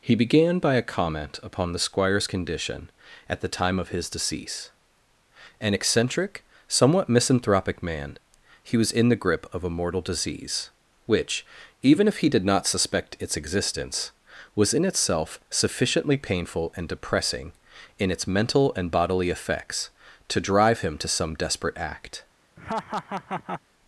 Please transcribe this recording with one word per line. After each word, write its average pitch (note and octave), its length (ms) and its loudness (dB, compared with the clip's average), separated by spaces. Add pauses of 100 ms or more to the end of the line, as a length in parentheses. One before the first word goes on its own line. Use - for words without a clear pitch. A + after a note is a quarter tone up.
He A#2 120 4
began D3+ 420 4
by E3 160 2
a B2 80 4
comment D#2 600 -4
upon F2 300 -4
the E2 60 -4
Squire's G2 460 0
condition E2 680 -6 (400)
at F#2 120 -4
the F2+ 80 -4
time F#2 320 -2
of - 80 -8
his F2 200 -6
decease. - 640 -8 (880)
An G#2+ 140 0
eccentric, - 720 0 (240)
somewhat D#3+ 400 4
misanthropic A#2 760 2
man, D#2 340 -6 (460)
he - 140 -2
was A2+ 160 2
in A#2 160 6
the A#2 80 4
grip E2 340 0
of F2 140 -6
a F2 40 -2
mortal E2+ 320 -2
disease, - 720 -6 (340)
which, - 400 0 (380)
even D3+ 240 8
if G3+ 120 0
he D#3+ 100 2
did G#2+ 160 2
not G2 200 2
suspect - 560 -2
its F2+ 140 -6
existence, D2+ 800 -4 (420)
was G#2 180 4
in D#3+ 120 2
itself - 560 -2 (100)
sufficiently C#3 640 0
painful F2 640 -4
and F2 100 -6
depressing D2+ 640 -4 (480)
in G2 100 2
its - 180 -4
mental A#2 480 2
and F2+ 180 -4
bodily F2+ 360 2
effects - 600 -6 (400)
to - 100 -2
drive G#2 400 4
him D#2+ 180 -4
to - 120 -6
some D#2+ 260 -2
desperate - 420 -4
act. - 460 -10 (1600)